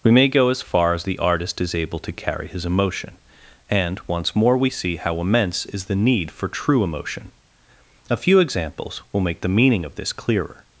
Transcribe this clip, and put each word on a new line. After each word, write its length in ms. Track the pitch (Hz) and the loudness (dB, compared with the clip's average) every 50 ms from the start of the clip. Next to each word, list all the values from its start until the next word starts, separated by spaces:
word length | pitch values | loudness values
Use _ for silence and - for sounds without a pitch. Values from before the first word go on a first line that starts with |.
| _ | _
We 80 | 113 | 6
may 180 | 117 127 135 139 | 6 6 6 4
go 200 | 131 139 127 123 | 4 4 4 4
as 140 | 131 - - | 2 -2 -4
far 300 | - - 87 85 85 87 | -2 0 2 2 2 0
as 100 | 87 - | 0 -2
the 160 | 98 92 - | -4 -4 -2
artist 420 | 85 90 87 85 87 - - - | 0 0 0 0 -2 -6 -4 -4
is 140 | 92 85 - | -4 -2 -2
able 240 | 85 82 80 85 80 | -4 -4 -4 -6 -8
to 120 | - - | -8 -8
carry 360 | 85 - - - 78 - - | -10 -6 -6 -6 -4 -4 -8
his 180 | - - 90 85 | -8 -8 -6 -4
emotion, 520 | 87 87 95 98 95 - - - - - - _ - - - - - - _ _ - | 0 2 2 2 0 -2 -6 -12 -14 -18 -20 _ -20 -20 -20 -20 -20 -20 _ _ -2
and 300 | 104 98 90 85 95 - - | 0 0 0 -2 -4 -8 -6
once 280 | - 87 85 82 - - | -4 -4 -2 -2 -2 0
more 220 | 107 110 120 127 | 2 4 4 4
we 140 | 127 135 131 | 4 2 -2
see 240 | - - - 92 85 | -2 -2 -4 -4 -4
how 260 | 80 - 87 82 82 | -2 -2 -4 -2 -2
immense 440 | 87 92 110 120 107 90 82 - - | 0 2 2 2 2 0 -2 -6 -8
is 180 | - - 98 92 | -6 -8 -8 -4
the 100 | - 98 | -2 0
need 360 | 98 104 127 131 101 85 78 | 2 4 2 2 2 -2 -6
for 160 | - - - | -6 -6 -6
true 360 | 92 - - - - 143 127 101 | -6 -6 -4 0 2 2 2 2
emotion. 480 | 85 78 71 - - - - - - _ _ _ _ _ _ _ _ _ _ _ _ _ _ _ - | 0 -2 -6 -8 -8 -10 -10 -14 -18 _ _ _ _ _ _ _ _ _ _ _ _ _ _ _ -4
A 80 | 123 | -4
few 220 | - - 180 190 190 | 0 2 4 6 6
examples 640 | 175 143 - 92 82 78 - - - - - - - _ | 4 2 0 -4 -4 -4 -6 -8 -10 -10 -10 -14 -14 _
will 100 | - 101 | -2 0
make 200 | 92 87 82 - | 0 0 -2 -2
the 140 | - 92 95 | -2 2 2
meaning 300 | 107 127 135 120 92 82 | 4 4 4 4 2 -2
of 100 | 73 - | -6 -8
this 160 | - - - | -8 -8 -8
clearer. 540 | - - - - 113 98 80 - - - _ _ _ _ | -10 -6 -2 -2 0 0 -2 -4 -12 -20 _ _ _ _